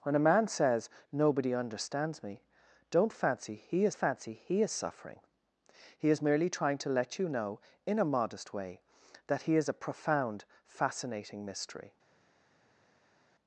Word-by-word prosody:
When 145 0 +1
a - - +6
man 165 +9 +7
says, 115 - +2 0.2
"Nobody 140 -3 +3
understands 125 +6 -3
me," 100 -1 -11 0.5
don't - - +4
fancy 110 - -1
he 170 - +1
is 205 - +2
fancy 115 -3 -2
he 175 - 0
is 215 - +1
suffering. - - -6 0.8
He 155 - +2
is 155 -1 +4
merely 150 +4 +4
trying 145 -5 0
to 145 - -4
let 125 +2 0
you 190 - +1
know, 110 -8 -3 0.3
in 205 +3 +1
a 205 - +5
modest 125 -7 -1
way, 95 -3 -8 0.5
that 145 - 0
he 160 - +3
is 155 -2 +4
a - - 0
profound, 130 - -2 0.2
fascinating 105 -5 -4
mystery. 95 -1 -9
140 Hz, 150 wpm, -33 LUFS, 110-155 Hz, 0.8 s, man